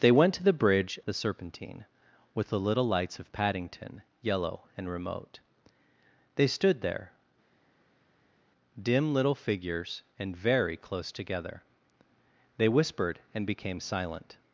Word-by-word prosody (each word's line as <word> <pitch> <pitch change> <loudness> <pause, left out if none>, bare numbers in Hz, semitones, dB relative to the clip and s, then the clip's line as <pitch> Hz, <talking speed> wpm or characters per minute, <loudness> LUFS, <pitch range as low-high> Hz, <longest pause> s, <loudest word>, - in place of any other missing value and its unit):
They 120 - +10
went 155 +9 +8
to 180 - -8
the 200 - +8
bridge 95 - +3
the - - -2
Serpentine, 85 -3 -6 0.5
with - - -2
the 105 - 0
little 110 +6 +2
lights 90 -5 0
of - - -15
Paddington 100 -4 -3 0.2
yellow - - -2
and 95 -3 -6
remote. 90 0 -7 1.0
They 140 - +6
stood 185 +8 +3
there, - - -4 1.7
dim 130 +8 +3
little 140 +1 +4
figures 90 -8 -4
and 95 -3 -6
very 110 -4 +3
close - - -7
together. - - -7 0.9
They 110 - +5
whispered 120 - +2
and 110 -2 -2
became 95 -3 -4
silent. 90 -3 -5
105 Hz, 130 wpm, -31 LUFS, 90-130 Hz, 1.7 s, They